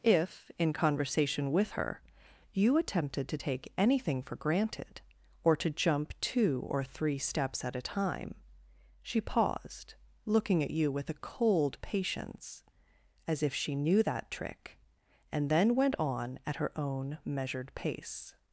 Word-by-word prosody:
If, 185 -7 +3
in 165 -2 +2
conversation 145 -2 +1
with 200 +7 +2
her, - - -4 0.5
you 225 +9 +5
attempted 150 - 0
to 155 - -3
take 135 -3 -4
anything 195 - +3
for - - -9
granted, 190 +8 -1 0.4
or 165 -1 +7
to 165 - 0
jump 150 -1 +1
two 200 - +2
or 140 -1 -1
three 145 +1 -2
steps 135 -1 -1
at 125 +1 -4
a 125 - -3
time, 195 +6 -3 0.7
she - - 0
paused, - - -1 0.3
looking 210 -7 +3
at - - -4
you 155 -2 +2
with 140 +2 -4
a - - -2
cold 165 - +1
patience, 195 -2 -4 0.6
as 155 -2 0
if 145 -3 +1
she 145 - -1
knew 165 +10 +5
that - - -3
trick, - - -9 0.5
and 145 -2 0
then 190 +11 +5
went 270 +1 +4
on 130 -4 -2
at 150 - -2
her - - -3
own 140 0 -3
measured 130 -1 -4
pace. - - -6
155 Hz, 150 wpm, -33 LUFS, 140-190 Hz, 0.7 s, or